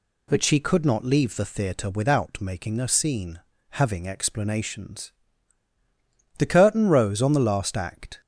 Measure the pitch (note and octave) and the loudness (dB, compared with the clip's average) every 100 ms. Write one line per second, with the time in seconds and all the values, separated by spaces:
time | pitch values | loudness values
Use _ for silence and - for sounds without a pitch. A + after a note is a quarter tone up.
0 | _ _ _ C#3+ - D3 - F#3 D3+ A2 | _ _ _ 0 2 0 2 2 2 0
1 | B2+ C#3+ B2 - G2 - G2 F2+ G2+ G2 | 2 2 2 -2 -6 -4 -6 -4 -6 -2
2 | G#2+ C#3 E2+ - F#2+ F#2 G#2+ A2 B2+ - | 0 0 -2 -8 -8 -8 -6 -6 -2 0
3 | D#3 A#2+ F2 E2+ _ _ _ - C3+ F#2 | 0 -4 -8 -12 _ _ _ -2 -2 0
4 | F#2 F#2+ - A2 G#2 G#2+ - - G2+ - | -8 -6 -6 -4 -4 -4 -6 -10 -14 -14
5 | - _ _ _ _ _ _ _ _ _ | -16 _ _ _ _ _ _ _ _ _
6 | _ _ _ - D3 E3+ G#3 A3 G#3 C#3+ | _ _ _ -6 2 6 6 6 4 4
7 | G#2+ G2+ C3+ D3 A2+ G2+ - - E2+ - | 4 0 2 2 2 0 -2 -6 -8 -12
8 | - - | -20 -20